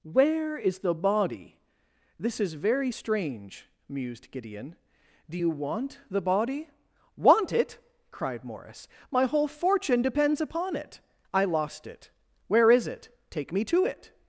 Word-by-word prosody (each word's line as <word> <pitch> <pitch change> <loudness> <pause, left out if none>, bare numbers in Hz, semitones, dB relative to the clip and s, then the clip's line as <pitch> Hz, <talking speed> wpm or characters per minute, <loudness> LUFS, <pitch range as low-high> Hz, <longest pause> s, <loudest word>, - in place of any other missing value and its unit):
'Where 305 - +2
is 185 0 -1
the 175 -3 0
body? 200 +5 -1 0.6
This 230 0 -3
is 190 -7 -1
very 245 - +1
strange,' 160 - -4 0.2
mused 125 -3 -7
Gideon. 125 +4 -11 0.5
'Do 170 +3 -7
you 170 -1 +1
want 215 - -4
the 200 +1 0
body?' 235 - 0 0.5
'Want 425 -4 +6
it?' 470 - 0 0.3
cried - - -5
Morris. - - -13 0.2
'My 255 +1 +4
whole 295 +3 +2
fortune 300 -4 +2
depends 290 +3 +2
upon 335 +4 -3
it! - - -8 0.3
I 195 +1 +4
lost 155 -4 -2
it. - - -15 0.4
Where 225 +3 +7
is 245 -1 +4
it? - - -10 0.2
Take 150 -1 -6
me 195 +3 +1
to 360 +3 +3
it? - - -5
220 Hz, 145 wpm, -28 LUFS, -, 0.6 s, Where